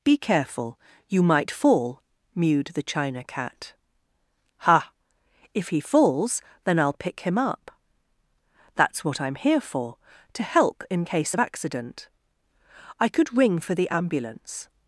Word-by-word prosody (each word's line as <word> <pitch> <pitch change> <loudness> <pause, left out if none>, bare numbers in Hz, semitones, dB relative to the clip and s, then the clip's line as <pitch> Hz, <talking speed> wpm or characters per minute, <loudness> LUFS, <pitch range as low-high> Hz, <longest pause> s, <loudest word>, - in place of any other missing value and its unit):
"Be 290 0 +6
careful! 130 - -2 0.3
You 190 -2 +2
might 160 -4 +4
fall!" 140 - +2 0.3
mewed 155 -5 +1
the 150 - -4
China 135 -5 -4
Cat. - - -9 0.8
"Ha! - - +5 0.6
If 205 -5 -4
he 160 - 0
falls, 255 - +3 0.2
then 180 -4 +2
I'll 140 -2 +3
pick 180 +4 -8
him 180 +2 -1
up! 265 +2 -2 1.0
That's - - +2
what 150 -5 -3
I'm 135 0 -3
here 295 - +2
for, 125 - -7 0.4
to - - -4
help - - +2
in 175 -2 -1
case 165 -3 -1
of - - -1
accident. 135 - -4 0.9
I 225 - +3
could 310 -1 0
ring 235 -11 +4
for 185 +3 -3
the 180 0 0
ambulance!" 160 -9 -4
170 Hz, 140 wpm, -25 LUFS, 140-210 Hz, 1.0 s, Be